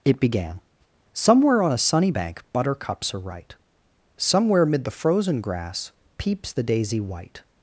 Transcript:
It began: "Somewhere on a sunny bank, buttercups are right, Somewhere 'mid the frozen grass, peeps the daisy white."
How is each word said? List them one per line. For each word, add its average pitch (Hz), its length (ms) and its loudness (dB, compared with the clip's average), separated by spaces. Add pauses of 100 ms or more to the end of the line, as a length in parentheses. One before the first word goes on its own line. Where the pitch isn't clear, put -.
It 135 160 2
began: 92 420 -2 (520)
"Somewhere 254 480 4
on 170 100 2
a 120 60 0
sunny 170 340 0
bank, 85 340 -6 (100)
buttercups 127 600 -4
are 98 60 -8
right, 90 360 -14 (600)
Somewhere 196 480 4
'mid 147 200 0
the 131 60 -4
frozen 175 500 0
grass, 87 500 -6 (260)
peeps - 360 -6
the 120 100 -2
daisy 113 380 0
white." 95 420 -10 (200)